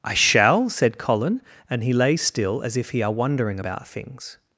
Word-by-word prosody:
"I - - -5
shall?" 240 +3 +5
said 120 - 0
Colin, 165 - -2 0.3
and 125 -3 -4
he 125 +1 -1
lay 125 +6 +3
still 110 - -2
as 125 -1 -6
if 125 -1 -4
he 120 -1 -3
are 105 -1 -1
wondering 120 -3 -2
about 95 - -9
things. - - -14
125 Hz, 195 wpm, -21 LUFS, 115-140 Hz, 0.3 s, shall